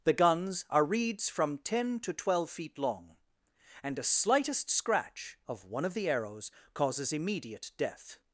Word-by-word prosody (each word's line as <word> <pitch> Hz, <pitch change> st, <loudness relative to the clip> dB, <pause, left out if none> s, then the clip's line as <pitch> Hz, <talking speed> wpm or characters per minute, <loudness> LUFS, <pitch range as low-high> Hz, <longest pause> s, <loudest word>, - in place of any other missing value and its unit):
The 160 Hz, -, +5 dB
guns 175 Hz, +2 st, +3 dB
are 150 Hz, +1 st, +6 dB
reeds 225 Hz, +5 st, 0 dB
from 150 Hz, -4 st, -1 dB
ten 240 Hz, -, -1 dB
to 190 Hz, -, -4 dB
twelve 175 Hz, -1 st, 0 dB
feet 160 Hz, -4 st, -10 dB
long, 85 Hz, -12 st, -4 dB, 0.7 s
and 140 Hz, 0 st, -5 dB
a -, -, -5 dB
slightest 275 Hz, +5 st, +4 dB
scratch 470 Hz, 0 st, 0 dB
of -, -, -9 dB
one -, -, -4 dB
of 185 Hz, -, -1 dB
the 200 Hz, 0 st, -3 dB
arrows 105 Hz, -2 st, -2 dB, 0.2 s
causes 140 Hz, -1 st, 0 dB
immediate 155 Hz, -, -5 dB
death. -, -, -6 dB
170 Hz, 160 wpm, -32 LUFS, 140-210 Hz, 0.7 s, are